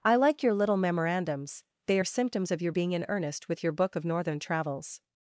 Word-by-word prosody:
I 225 +2 +7
like 285 +4 +5
your 240 -6 +4
little 205 0 +3
memorandums; 170 -5 -1 0.2
they 195 -2 +3
are 190 - +3
symptoms 210 -5 -1
of 175 - -1
your 170 -1 0
being 175 +1 0
in 175 -1 -1
earnest 170 -8 -3
with 170 0 -4
your 165 - +2
book 185 +4 0
of 170 -1 -4
northern 165 -2 -1
travels. 155 -4 -4
175 Hz, 220 wpm, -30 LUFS, 165-200 Hz, 0.2 s, I